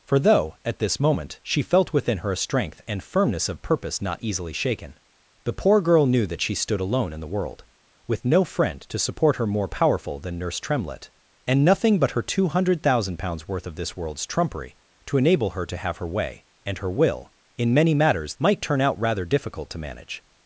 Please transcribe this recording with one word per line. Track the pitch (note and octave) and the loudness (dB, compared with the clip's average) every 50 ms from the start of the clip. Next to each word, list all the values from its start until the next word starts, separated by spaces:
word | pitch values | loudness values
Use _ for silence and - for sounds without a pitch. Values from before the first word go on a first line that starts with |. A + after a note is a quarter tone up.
| _ | _
For | - C#3 | 2 2
though | C#3 C#3+ G3+ G#3+ A#2+ D#2 D#2 - _ _ | 4 6 6 4 4 2 -2 -8 _ _
at | A2+ A2+ _ | -6 -2 _
this | A2 G2 - - | -2 -2 0 0
moment | C#3 D#3 C#3+ F2 D2 D2 - - _ | 2 2 2 0 -2 -8 -12 -16 _
she | - - D3 | -2 -2 -2
felt | A#2 - - F#3 F3+ - - | 0 2 2 2 2 2 0
within | C#3+ - - A2 F#2 | 0 0 0 -2 -2
her | - G#2 | -2 -4
a | F#2 | -2
strength | - - - - C3 G2+ D#2+ - - - | -2 -4 -2 -2 -2 -2 -4 -8 -14 -8
and | - A2 F#2 - | -6 -6 -6 -6
firmness | - - F#3 G3+ D3+ F#2+ D#2+ - | -2 0 0 2 2 0 -2 -4
of | - F2 - | -4 -6 -8
purpose | - - - - - D#2 - - | -2 -2 -2 -2 0 -8 -6 -4
not | G2 F#2 F2 - | -4 -4 -4 -4
easily | A2+ A2 F#2+ F2+ F2 E2 | -4 -4 -4 -4 -6 -6
shaken, | D#2 - - C3 A2+ - F2+ C#2+ - _ _ _ _ _ _ _ _ _ _ | -6 -4 -4 -4 -4 -4 -8 -16 -18 _ _ _ _ _ _ _ _ _ _
the | A#2+ - | -6 -6
poor | - - F#3+ G#3 G#3 | 0 4 4 4 4
girl | E3+ E3+ E3+ D#3+ D3 | 6 6 6 6 6
knew | B2+ B2 B2 G#2+ | 6 4 2 2
that | E2 E2 - | 0 -2 -4
she | - - G#2 | -4 -4 -4
stood | - - - A2 F#2 | -4 -2 -2 -2 -2
alone | F#2+ F#2+ A2+ C3 A2 E2+ D#2 | 0 0 0 -2 -2 -4 -6
in | D#2+ | -8
the | D#2+ | -8
world, | D#2 F#2 G#2 F2 C2+ - - - _ _ _ _ _ _ _ _ | -6 -4 -4 -4 -4 -8 -12 -20 _ _ _ _ _ _ _ _
with | - A#2 - - | -4 -4 -2 2
no | B2 D3 F#3 F#3 | 2 4 4 2
friend | - - - D#3+ F#2+ D2+ C#2 | 2 0 0 0 0 -2 -8
to | - _ - A2 | -12 _ -4 -4
support | - - - - D#3+ D3+ C#3 | -4 -4 -2 2 2 2 2
her | - A#2 | 2 0
more | G#2+ G2+ G#2 G2 | 0 0 0 -2
powerful | F#2 - - E3+ D#3 A2 F2+ - - C#2+ C#2+ | -2 0 2 2 2 2 0 -2 -6 -8 -6
than | D2+ F#2 F2 E2+ | -6 -6 -6 -4
nurse | F2+ F2 - - | -4 -6 -6 -8
Tremlett, | - - D3+ C3+ F#2 D2+ C2 - - - _ _ _ _ _ _ _ | -4 -4 -4 -4 -2 -6 -8 -12 -14 -20 _ _ _ _ _ _ _
and | - C3 C#3 C#3+ | 2 4 4 6
nothing | D#3+ F#3+ - - A3+ G#3+ F3 | 6 4 4 4 2 4 4
but | D3 B2 | 2 0
her | - A#2+ A2+ | 0 -4 -4
two | - - - F#3+ | -2 0 0 0
hundred | E3 - F3+ F#3+ F3+ F3+ D#3 | 2 0 0 2 2 0 2
thousand | - C#3+ C3 A#2+ G2 F#2+ F2+ D#2+ | 2 2 2 2 0 -2 -4 -4
pounds' | - F#2 E2+ E2 - | -4 -4 -4 -6 -6
worth | - G2 F2+ - | -6 -6 -4 -4
of | F2 D#2 | -6 -6
this | E2+ E2+ - - | -6 -6 -6 -6
world's | F#2+ E2+ D#2+ D2+ - - | -6 -6 -6 -6 -8 -10
trumpery | - - E3+ F3 - - D2+ C2 B1 - _ _ _ _ _ _ | -4 0 0 0 0 -2 -8 -10 -10 -14 _ _ _ _ _ _
to | - - | -2 0
enable | C3+ B2+ D#3+ F#3 D3 A2+ F#2+ | 4 4 4 4 4 2 0
her | - F#2 F2 | 0 -2 -4
to | - F#2 | -4 -6
have | E2 - F#2 E2 | -4 -4 -4 -4
her | - F2+ | -4 -6
way, | E2 E2+ G#2 F2 C2+ A#1+ - _ _ _ _ _ | -4 -2 -2 -2 -4 -6 -12 _ _ _ _ _
and | G2 F#2+ - | -8 -6 -4
her | - F#2 | -4 -4
will, | F#2 A#2+ D#3 B2 D2 B1 B1+ - _ _ _ _ _ | 2 2 2 2 2 -2 -8 -16 _ _ _ _ _
in | - A#2+ A#2 A#2+ | -2 2 4 4
many | C#3+ D#3+ E3 D#3 | 4 4 4 4
matters | C#3+ D3+ D#3 A2+ E2+ D2+ D2+ - _ | 4 4 2 2 0 -2 -6 -6 _
might | C3+ F#3 G#3 - | 2 2 2 0
turn | - - D3 C3+ | 0 -2 0 2
out | C3+ C#3 F#2 F2+ | 2 0 0 0
rather | A2 A2+ A2+ G2+ F2+ | -2 -2 0 -2 0
difficult | E2+ C#3+ C#3+ - - - E2 D2 - | 0 0 0 0 -4 -8 -8 -10 -8
to | - | -8
manage. | E2 D#2 C#2+ A#1+ A#1+ - - - - _ _ _ _ _ | -10 -8 -10 -10 -14 -12 -14 -14 -14 _ _ _ _ _